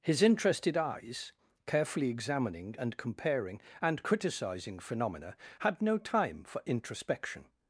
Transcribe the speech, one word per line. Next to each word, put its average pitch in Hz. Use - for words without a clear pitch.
His 156
interested 196
eyes, 143
carefully 151
examining 113
and 117
comparing 113
and 165
criticising 104
phenomena, 92
had 208
no 214
time 214
for -
introspection. -